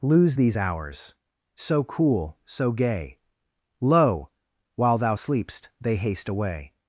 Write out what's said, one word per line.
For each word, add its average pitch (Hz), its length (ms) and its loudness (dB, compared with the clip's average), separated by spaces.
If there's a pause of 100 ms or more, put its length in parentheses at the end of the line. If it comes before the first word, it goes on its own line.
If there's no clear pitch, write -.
Lose 156 340 4
these 120 220 2
hours, 82 600 -6 (400)
so 147 280 0
cool, 110 640 0
so 123 260 -2
gay: 110 460 -4 (640)
Lo! 123 500 2 (460)
while 120 220 2
thou 110 180 0
sleep'st - 560 -4 (120)
they 113 160 -2
haste 98 320 -4
away 92 460 -6 (140)